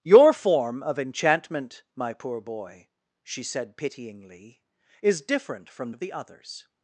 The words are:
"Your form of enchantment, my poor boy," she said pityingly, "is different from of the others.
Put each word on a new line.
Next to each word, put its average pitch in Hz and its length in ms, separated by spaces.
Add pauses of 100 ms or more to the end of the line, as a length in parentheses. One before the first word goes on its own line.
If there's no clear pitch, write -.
"Your 269 300
form 135 480
of 147 160
enchantment, 147 840 (120)
my 120 180
poor 120 280
boy," 98 460 (360)
she - 200
said 120 340
pityingly, 104 840 (400)
"is 196 200
different 151 480
from 120 220
of 120 100
the 185 120
others. - 560 (160)